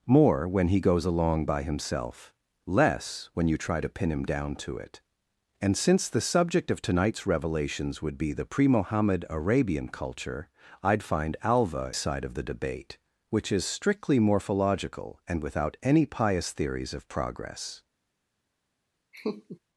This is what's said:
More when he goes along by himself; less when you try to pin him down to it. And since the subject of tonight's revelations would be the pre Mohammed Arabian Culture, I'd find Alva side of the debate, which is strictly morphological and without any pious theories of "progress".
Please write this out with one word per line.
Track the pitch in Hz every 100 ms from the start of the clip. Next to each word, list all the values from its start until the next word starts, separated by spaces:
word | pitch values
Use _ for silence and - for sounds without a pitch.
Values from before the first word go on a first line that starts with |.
More | - 139 139 71 87
when | 95 87
he | 98
goes | 95 87
along | 87 85 82 80
by | 76 73
himself; | 73 71 - 69 60 - - _ _ _
less | - 95 143 65 - - -
when | - 85
you | 76
try | - 80
to | 71
pin | - 85
him | 73
down | 71 73 73 71
to | - 64
it. | - - _ _ _ _ _ _
And | 98 95
since | - 185 -
the | 120
subject | - 175 175 175 -
of | 98
tonight's | - 90 101 - 98
revelations | 80 82 78 71 - 73 69
would | 78 71
be | 78
the | 71
pre | 73 - 139
Mohammed | 120 95 107 107 92 85
Arabian | 80 80 127 113 73 64
Culture, | - 65 62 - 65 - _ - -
I'd | 95 107
find | - 80 78 -
Alva | 107 123 104 69 65
side | - - 69
of | 65
the | 62
debate, | 65 62 67 64 - - _ _ _
which | 110 -
is | 101 -
strictly | - 202 202 - 135
morphological | 107 101 - 98 98 95 82 - 50 - -
and | 87
without | 73 82 76 -
any | 127 156 147
pious | - 107 90 -
theories | - 71 64 64
of | 69 _
"progress". | - 62 62 55 - - - _ _ _ _ _ _ _ _ _ _ _ _ _ - 220 208 _ 170 _